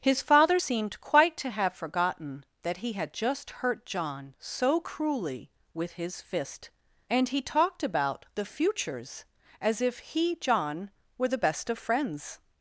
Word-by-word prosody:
His 270 0 +3
father 315 +5 +8
seemed 235 - -1
quite 315 +3 +6
to 265 - -3
have 195 -6 0
forgotten 160 -5 -3 0.2
that 175 +1 -3
he 235 +2 -4
had 190 -5 -5
just 265 +5 -2
hurt 250 -2 -3
John 140 -7 -5
so 275 +5 +1
cruelly 265 - -4 0.2
with 170 +1 -5
his 175 0 -6
fist, - - -6 0.4
and 255 +1 +3
he 280 +2 0
talked 325 +6 +1
about 140 - -1
the 205 - -3
futures 360 - -3 0.3
as 215 +2 0
if 250 -1 0
he 335 +2 0
John 200 - 0 0.3
were 255 0 +1
the 260 0 -1
best 195 +4 0
of 230 - -2
friends. 230 - -2
235 Hz, 155 wpm, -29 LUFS, 175-280 Hz, 0.4 s, father